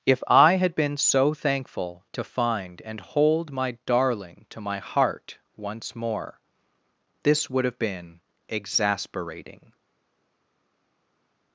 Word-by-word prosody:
If 130 Hz, -1 st, +3 dB
I 170 Hz, +4 st, +8 dB
had 185 Hz, -2 st, +1 dB
been 145 Hz, -3 st, -1 dB
so 135 Hz, +1 st, +4 dB
thankful 130 Hz, -, -4 dB
to -, -, -4 dB
find 110 Hz, -8 st, -3 dB
and 110 Hz, -2 st, -10 dB
hold 155 Hz, -, +1 dB
my 130 Hz, -3 st, -3 dB
darling 115 Hz, -6 st, -1 dB
to 110 Hz, -, -13 dB
my 100 Hz, -1 st, -4 dB
heart -, -, -1 dB, 0.2 s
once 105 Hz, +2 st, -8 dB
more, 115 Hz, -2 st, -6 dB, 0.8 s
this 150 Hz, 0 st, +3 dB
would 130 Hz, 0 st, 0 dB
have 125 Hz, 0 st, -3 dB
been 90 Hz, -6 st, -6 dB, 0.3 s
exasperating. 105 Hz, -1 st, -3 dB
120 Hz, 115 wpm, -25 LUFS, 100-140 Hz, 0.8 s, I